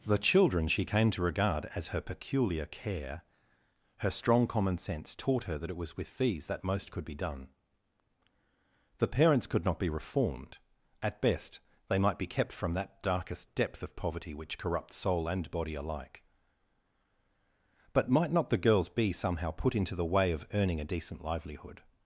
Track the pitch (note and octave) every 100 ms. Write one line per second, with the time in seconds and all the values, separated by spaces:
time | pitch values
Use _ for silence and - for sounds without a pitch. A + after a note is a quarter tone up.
0 | G#2 G#2 - F#3 F3+ F2 D#2+ - F#2 G#2+
1 | A2 - F2 D#2+ G2+ D2+ - F#2+ - E2
2 | - - - C3+ A2+ D#2+ D2 - G#2+ F2
3 | C#2 D#2+ _ _ _ _ _ _ _ _
4 | G#2 - - A#2+ A#2+ A2+ G2 F2+ - D#2+
5 | - - - B2+ - D2+ E2 E2+ E2 -
6 | - - C3 E2+ - - F#2 G2 - -
7 | D#2 D2 F2 C#2 C2+ _ _ _ _ _
8 | _ _ _ _ _ _ _ _ _ _
9 | A2 B2 D#3+ C#3 - G#2 F2+ E2 F2 D2+
10 | - C#3 G#2+ B1+ C#2 - _ _ _ _
11 | G#2+ - B2+ F2 - - _ _ _ G2
12 | G2 F#2+ F2+ - A#2+ - F2+ E2+ G2 _
13 | G2 F2+ - F2 - - A2+ - F2+ -
14 | F2 D#2+ F2 D2 D#2 - F#2 E2 - -
15 | G2 F2+ D#2+ F#2 E2 E2+ D#2+ D2 D2+ D2+
16 | C2 - _ _ _ _ _ _ _ _
17 | _ _ _ _ _ _ _ _ _ C3+
18 | G#2+ C3 E3 E3+ - G#2+ A2+ G#2 - -
19 | A2 - G2 E2 E2+ - B2+ G#2+ F#2+ F2
20 | E2+ F#2+ F#2+ D#2 - G#2 F#2+ D#2+ D2+ F2
21 | - E2 D#2 D#2+ D#2 D2 - - - _